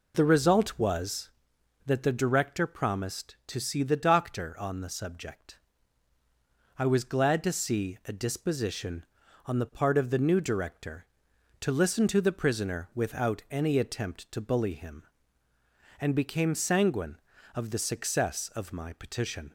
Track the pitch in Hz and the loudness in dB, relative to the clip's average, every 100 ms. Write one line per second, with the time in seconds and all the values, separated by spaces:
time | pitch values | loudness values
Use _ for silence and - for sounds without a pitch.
0 | _ - 151 156 147 196 214 - 107 85 | _ 2 6 6 8 6 4 0 0 0
1 | 95 - - _ _ _ _ _ 135 131 | -4 -8 -10 _ _ _ _ _ -2 0
2 | 139 123 131 135 139 - 170 - 120 98 | 0 2 4 4 2 -2 -4 -2 -2 -2
3 | 95 - - _ - 127 - 143 135 143 | -4 -8 -14 _ -10 -8 -4 -2 0 2
4 | 165 170 165 - 82 85 98 92 90 - | 4 4 2 -8 -8 -6 -6 -6 -8 -8
5 | 90 87 87 - - - _ _ _ _ | -10 -10 -14 -14 -20 -20 _ _ _ _
6 | _ _ _ _ _ _ _ - 131 127 | _ _ _ _ _ _ _ -2 2 2
7 | 123 131 135 160 180 - - 110 95 92 | 2 2 4 4 0 -2 0 0 0 -6
8 | - 104 117 - - 147 104 - 95 85 | -12 -6 -4 -2 -4 -2 -4 -4 -6 -8
9 | - _ _ - - 123 120 - 139 139 | -12 _ _ -16 -4 -2 -2 0 2 4
10 | 127 127 147 185 151 101 87 _ - 80 | 2 2 4 2 2 -2 -4 _ -14 -14
11 | _ _ _ _ _ _ - 135 180 - | _ _ _ _ _ _ -2 2 2 4
12 | 214 202 190 - 151 110 101 87 92 120 | 2 4 2 2 0 0 -2 -4 -6 -4
13 | 113 - 117 104 _ 139 156 135 117 - | -4 0 -2 -2 _ -2 2 2 0 -4
14 | 98 - - - 104 123 107 78 82 76 | -6 -8 -10 -10 -2 0 0 -4 -12 -16
15 | _ _ _ _ _ _ _ _ _ - | _ _ _ _ _ _ _ _ _ -4
16 | 147 139 139 160 160 151 - 185 202 120 | -2 0 -2 0 0 0 2 4 4 2
17 | 80 76 _ _ - - 113 110 - 113 | -6 -12 _ _ -8 -6 -4 -4 -2 -4
18 | - - 101 - - 113 95 87 82 - | -2 0 0 -2 -8 -8 -8 -8 -10 -12
19 | - - 117 - 76 | -10 -6 -4 -6 -12